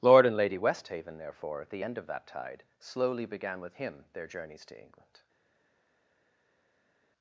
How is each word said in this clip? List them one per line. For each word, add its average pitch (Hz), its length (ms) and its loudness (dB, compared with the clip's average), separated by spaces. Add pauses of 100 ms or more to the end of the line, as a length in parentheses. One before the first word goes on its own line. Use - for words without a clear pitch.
Lord 127 220 10
and 117 100 4
Lady 101 220 2
Westhaven, 87 600 -2
therefore, 76 420 -8
at - 80 -14
the 98 160 -6
end 117 160 -6
of 85 80 -12
that 76 180 -8
tide, 64 380 -12 (160)
slowly 127 460 -4
began 98 360 -8
with 87 140 -12
him 82 380 -10
their 82 160 -12
journeys 80 380 -12
to 53 140 -20
England. - 420 -20 (2000)